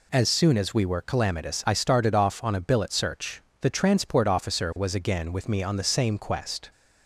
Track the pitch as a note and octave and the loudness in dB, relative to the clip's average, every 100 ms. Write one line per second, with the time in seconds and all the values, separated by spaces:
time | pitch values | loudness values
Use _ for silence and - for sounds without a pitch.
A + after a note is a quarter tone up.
0 | _ C3 A2 - E3+ A2+ F#2+ A#2 F#2 F2 | _ 2 2 4 4 4 2 0 0 -2
1 | - B2+ G#2 E2 D2 - - G#2 - B2+ | -2 0 2 0 -6 -4 -2 0 2 2
2 | A2+ G#2 G2 - A#2 G2 F2+ B2 F2 - | 4 2 2 0 -4 -4 0 0 0 -2
3 | F2 - - - _ _ C3 - F#3+ G3 | -4 -6 -10 -12 _ _ -4 2 2 2
4 | - C#3 G#2 F#2 - - E2+ F2 G2 G2 | 2 2 2 0 0 -4 -4 -2 -2 -2
5 | F2+ F2+ D#2+ F#2 - G2+ F#2 G2 F#2 - | -2 -2 -2 -4 -2 -2 -2 -2 -2 0
6 | A#2+ G#2 - E2 - - - _ _ _ | 0 -2 -4 -6 -6 -12 -14 _ _ _